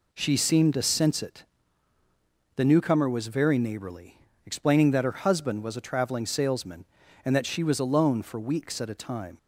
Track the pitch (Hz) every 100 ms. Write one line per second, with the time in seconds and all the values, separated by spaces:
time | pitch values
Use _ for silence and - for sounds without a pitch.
0 | _ - - 139 - 160 160 143 - -
1 | 156 - 90 - _ _ _ _ _ _
2 | _ _ _ _ _ - 135 160 - 156
3 | 139 120 110 135 147 135 117 107 95 87
4 | 87 _ _ _ - - 151 147 151 135
5 | 127 - 196 180 143 104 110 117 - 131
6 | 123 123 110 - 139 127 92 85 - _
7 | _ _ 127 135 123 - 160 139 127 147
8 | 156 117 - 117 110 156 - - 110 107
9 | - 117 90 80